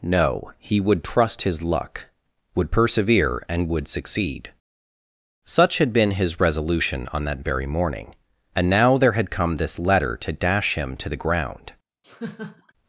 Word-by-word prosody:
No; 90 -1 0
he 105 - -1
would 100 +1 +1
trust 115 -2 +1
his 85 -5 -1
luck, 85 -1 -5 0.5
would 90 -2 -1
persevere, 115 +1 +3
and 85 0 -3
would 80 -3 -3
succeed. - - -2 0.9
Such 175 +1 +5
had 150 -9 +1
been 110 -4 +4
his 90 -4 -2
resolution 80 -6 0
on 75 -1 -4
that 70 -2 -6
very 65 0 -3
morning, 80 -1 -4 0.4
and 90 0 +1
now 120 +7 +5
there 130 -2 +5
had 110 -4 -2
come 85 -3 -2
this - - -1
letter 95 +3 +1
to - - -5
dash - - 0
him 65 -3 -6
to - - -6
the - - -6
ground. - - -4
90 Hz, 155 wpm, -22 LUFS, 80-105 Hz, 0.9 s, Such